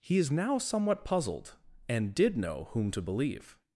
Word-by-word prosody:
He 185 - +1
is 170 -7 +3
now 200 - +2
somewhat 210 -5 0
puzzled 180 -5 -2 0.3
and 110 -4 -1
did - - +5
know - - -3
whom 110 -3 0
to 100 - -3
believe. 85 - -4
180 Hz, 175 wpm, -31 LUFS, -, 0.3 s, did